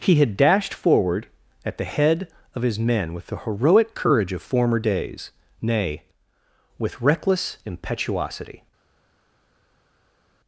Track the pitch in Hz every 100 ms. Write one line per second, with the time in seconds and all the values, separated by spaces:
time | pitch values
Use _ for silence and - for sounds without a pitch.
0 | - 151 135 98 139 202 - - 175 131
1 | 90 92 117 _ _ _ 110 - 101 -
2 | 147 165 180 _ _ 120 120 107 117 117
3 | 82 87 - 98 - 104 135 202 220 -
4 | - 131 92 90 - 123 120 117 107 92
5 | 62 - - _ _ _ 113 113 90 76
6 | _ _ _ _ _ _ _ _ 110 -
7 | 123 165 190 185 - - - 87 - 117
8 | - 95 76 - - - _ _ _ _
9 | _ _ _ _ _ _ _ _ _ _
10 | _ _ _ _